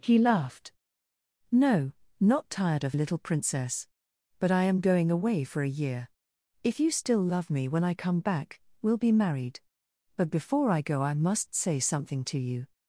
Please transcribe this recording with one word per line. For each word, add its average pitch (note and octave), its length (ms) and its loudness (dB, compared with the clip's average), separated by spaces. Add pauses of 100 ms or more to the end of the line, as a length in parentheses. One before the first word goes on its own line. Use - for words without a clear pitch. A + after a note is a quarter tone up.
He A#3 140 4
laughed. A3 540 2 (800)
"No, A#3+ 420 2 (260)
not A#3 300 2
tired D#3+ 340 0
of C#3 140 -2
little D3+ 260 -2
princess, C3+ 680 -4 (520)
but F#3 120 0
I F#3 140 2
am F#3+ 160 2
going F3 300 2
away F3 340 0
for D3 180 -6
a C#3 60 -2
year. C3+ 400 -4 (540)
If A#3 160 -2
you D#4 120 2
still A3+ 300 0
love F3+ 280 -2
me C3+ 180 -2
when D#3+ 160 0
I F3 120 0
come F3 260 -2
back E3 400 -4 (220)
we'll A3 160 0
be A#3 140 2
married. D3 480 0 (540)
But E3+ 140 0
before C4+ 420 0
I D#3 120 2
go C#3+ 180 -2
I C#3+ 140 -2
must F3 400 -2
say D3+ 240 -2
something C3+ 460 -4
to - 140 -6
you." B2 280 -6 (220)